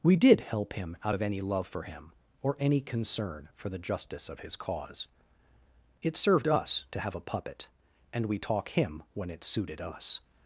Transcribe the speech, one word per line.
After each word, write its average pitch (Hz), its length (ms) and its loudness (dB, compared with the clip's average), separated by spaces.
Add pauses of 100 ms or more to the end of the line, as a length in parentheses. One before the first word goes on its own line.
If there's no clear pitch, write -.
We 180 120 8
did 233 260 10
help - 340 -4
him 85 300 -6
out 107 120 2
of 95 80 0
any 104 200 -2
love 95 260 -2
for 82 160 -8
him, 76 300 -14 (280)
or 139 180 0
any 143 220 2
concern 107 720 -2
for - 140 -8
the 92 100 -6
justice - 500 -4
of 80 120 -12
his 80 140 -8
cause. - 520 -6 (920)
It 160 140 -2
served 156 320 4
us - 440 2
to - 80 -4
have 101 160 -4
a 87 60 -6
puppet, - 460 -8 (460)
and 117 140 0
we 104 100 0
talk 101 320 -2
him 80 340 -2 (120)
when 90 160 -6
it 80 120 -8
suited 80 380 -4
us. - 380 -2 (260)